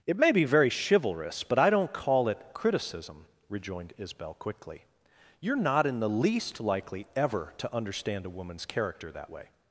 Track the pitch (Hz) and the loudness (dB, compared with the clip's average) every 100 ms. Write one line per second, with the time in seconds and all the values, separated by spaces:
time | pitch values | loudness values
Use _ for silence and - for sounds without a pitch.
0 | - 190 320 214 143 147 135 - - 196 | -2 4 4 6 6 6 6 2 4 4
1 | 120 82 76 - - 123 175 208 175 - | 4 -4 -6 -8 2 6 6 4 0 -4
2 | - 131 117 101 - - 226 190 - 85 | 2 2 2 -2 -8 -2 0 0 -4 -10
3 | - 76 80 _ _ 101 92 90 87 - | -12 -18 -20 _ _ -10 -8 -10 -10 -12
4 | 95 - 80 80 104 - - 80 _ _ | -12 -10 -12 -8 -10 -10 -14 -16 _ _
5 | _ _ _ _ 190 277 160 143 147 120 | _ _ _ _ -4 -2 2 2 2 0
6 | 110 107 175 226 - - 110 95 - 95 | 0 2 2 0 -6 -6 -2 -2 -4 -12
7 | 101 131 143 107 78 - 120 120 107 - | -6 -2 -2 -2 -6 -10 -6 -6 -6 -6
8 | - 101 90 90 90 85 - - 101 - | -6 -6 -8 -10 -12 -12 -6 -4 -4 -6
9 | 82 73 76 80 - _ _ | -14 -12 -14 -16 -18 _ _